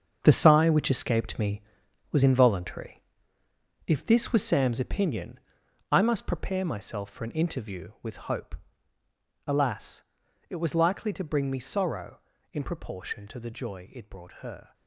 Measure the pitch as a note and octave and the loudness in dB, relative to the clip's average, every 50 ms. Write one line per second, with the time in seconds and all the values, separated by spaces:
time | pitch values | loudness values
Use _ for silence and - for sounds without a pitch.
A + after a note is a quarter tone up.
0 | _ _ _ _ - E3 C#3+ - - E3 D3+ D3+ D#3+ E3 D#3 D3+ - - C3 - | _ _ _ _ 6 6 6 8 8 8 8 8 6 4 4 2 2 2 0 0
1 | - - A#2 A2+ A2+ - - - G#2+ G2+ G#2 - _ _ _ _ _ _ _ _ | 0 0 0 0 0 -2 -4 -4 -2 -2 -4 -6 _ _ _ _ _ _ _ _
2 | _ _ - C#3+ B2+ C3+ C3 A#2+ B2+ A#2+ G2+ F2+ F2+ - - - - - - _ | _ _ 2 4 4 4 6 6 6 6 4 0 -6 -8 -10 -10 -12 -14 -18 _
3 | _ _ _ _ _ _ _ _ _ _ _ _ _ _ _ _ _ - D#3+ - | _ _ _ _ _ _ _ _ _ _ _ _ _ _ _ _ _ -2 -2 -2
4 | - - A3+ A#3+ - - - G#3+ - - F3 C#3+ C3+ B2+ A#2 B2+ B2+ - - - | 2 2 2 2 4 2 2 2 2 4 2 2 2 2 0 -2 -2 -2 0 0
5 | G3+ F3 - G2 E2+ - - - _ _ _ _ _ _ _ _ _ _ C#3+ D#3+ | 0 -2 -2 -4 -6 -8 -14 -18 _ _ _ _ _ _ _ _ _ _ 2 2
6 | G#3 A#3 A#3 - - - F3 - - - F#3+ F#3 F#3+ E3+ A#2 G2 - - - G#2 | 4 2 0 -2 -2 -2 -2 -2 -2 -4 -4 -4 -4 -4 -4 -6 -6 -6 -6 -6
7 | G2+ - - - A2+ B2 - D#3 E3 E3 - C3 G#2+ A2 G2 F2+ E2+ G2 - _ | -8 -8 -10 -10 -10 -6 -2 -2 -2 0 -2 -6 -6 -6 -8 -10 -10 -12 -16 _
8 | - A#2 - - - - B2+ F#2+ - _ - - - _ _ _ _ _ _ _ | -10 -10 -10 -10 -6 -4 -6 -6 -4 _ -12 -12 -12 _ _ _ _ _ _ _
9 | _ _ _ _ _ _ _ _ _ - C#3+ D3 C#3+ B2 G#2 - - - - - | _ _ _ _ _ _ _ _ _ -2 0 0 0 -2 -2 -6 -10 -12 -12 -14
10 | _ _ _ _ _ _ _ _ _ _ F3 D#3+ E3+ D#3 - E3 E3 F3 G3 - | _ _ _ _ _ _ _ _ _ _ -6 -4 -4 -2 2 2 2 2 0 -2
11 | - A3 F3+ - F3 D3 - C#3+ C#3 C3+ C3+ C3 - - - G3+ F#3+ D#3+ A2+ F#2 | -6 -6 -6 -6 -6 -2 -2 -2 0 0 -4 -4 -4 -4 -2 -2 -2 -2 -2 -6
12 | F2+ - - - _ _ _ _ _ _ - D#3 C3+ - E3+ E3 - - G#2 F#2 | -10 -12 -16 -20 _ _ _ _ _ _ -8 -6 -6 -6 -8 -8 -8 -10 -10 -10
13 | - - - A2 G2+ G#2 - B2 A2+ A#2+ A#2+ - C3 A2 G2 F#2 F2+ - - B2+ | -10 -10 -12 -12 -12 -12 -12 -10 -10 -10 -8 -8 -8 -8 -8 -10 -14 -14 -16 -16
14 | G#2+ _ - F2+ F2 F2+ - - - B2 G2 - - _ _ _ _ | -14 _ -14 -14 -14 -16 -18 -14 -12 -12 -12 -14 -18 _ _ _ _